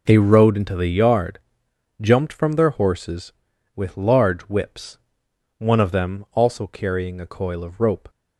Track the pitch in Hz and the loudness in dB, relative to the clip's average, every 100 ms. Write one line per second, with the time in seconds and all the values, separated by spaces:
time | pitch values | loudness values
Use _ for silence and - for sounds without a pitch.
0 | - 107 101 110 110 101 98 90 87 90 | 4 4 6 6 6 2 -6 -4 -2 0
1 | 113 113 87 - _ _ _ _ _ _ | 2 2 -2 -14 _ _ _ _ _ _
2 | 107 123 151 - 156 156 160 - 98 87 | 2 2 2 -4 -2 0 0 0 -2 -2
3 | - 87 - _ _ _ _ - 92 - | -8 -12 -12 _ _ _ _ -10 -10 -4
4 | 101 127 101 90 - 101 - - - - | 0 2 2 -2 -4 -6 -6 -14 -20 -20
5 | _ _ _ _ _ _ 113 113 98 95 | _ _ _ _ _ _ 0 2 2 0
6 | 90 98 - - 120 - 101 - 101 92 | -4 -10 -8 0 0 -2 -14 -8 -6 -4
7 | 90 90 85 - 95 87 85 87 113 92 | -6 -10 -16 -8 -8 -8 -12 -2 -2 -2
8 | - _ _ | -10 _ _